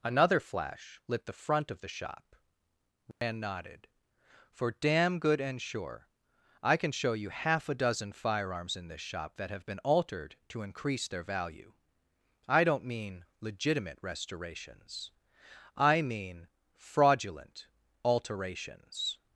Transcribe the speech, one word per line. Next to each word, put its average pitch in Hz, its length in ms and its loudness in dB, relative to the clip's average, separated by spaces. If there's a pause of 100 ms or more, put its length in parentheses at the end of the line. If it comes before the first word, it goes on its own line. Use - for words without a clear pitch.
Another 151 360 6
flash - 680 -6
lit 117 180 -2
the 113 80 -8
front 151 360 0
of 101 120 -8
the 95 60 -10
shop. - 480 -10 (720)
Rand 113 320 -6
nodded. 98 480 -6 (640)
"For 120 200 -2
damn 165 480 2
good 151 200 4
and 131 220 -6
sure. 78 460 -8 (560)
I 135 120 6
can 170 160 -2
show 123 220 0
you 104 160 -2
half 160 400 0
a 143 60 0
dozen 117 360 0
firearms 95 640 -2
in 87 120 -10
this 80 140 -10
shop 78 360 -6
that 95 140 -6
have 101 120 -8
been 98 160 -6
altered 135 580 0 (120)
to 113 140 -6
increase 123 440 -4
their 90 160 -6
value. 87 500 -6 (760)
I 147 160 6
don't 143 220 2
mean 107 400 -8 (160)
legitimate 107 600 -2
restorations; - 1080 -10 (680)
I 151 240 6
mean 95 460 -6 (260)
fraudulent 120 960 2 (360)
alterations." - 1160 -2 (160)